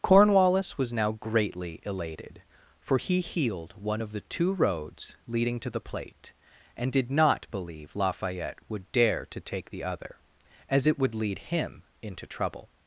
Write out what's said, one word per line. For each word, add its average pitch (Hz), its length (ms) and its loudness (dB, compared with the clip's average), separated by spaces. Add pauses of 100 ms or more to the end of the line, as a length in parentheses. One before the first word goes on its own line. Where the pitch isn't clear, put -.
Cornwallis 190 760 6
was 123 140 0
now 110 200 0
greatly 98 720 0
elated, 92 580 -6 (400)
for - 160 0
he 180 240 0
healed 104 560 -4
one 107 260 -2
of 110 120 -6
the 104 100 -4
two 185 320 -2
roads 95 720 -2
leading 117 340 -2
to 127 100 -6
the 113 100 -6
plate - 520 -10 (440)
and 127 160 -2
did 127 180 2
not 147 400 2
believe 85 460 -8
Lafayette 92 720 -2
would 101 240 -8
dare 101 340 4
to - 140 -10
take - 300 -8
the 92 140 -8
other, 90 320 -6 (540)
as 139 160 2
it 151 120 4
would 127 160 2
lead 107 260 -2
him 117 420 -4 (200)
into 95 240 -10
trouble. - 440 -4 (160)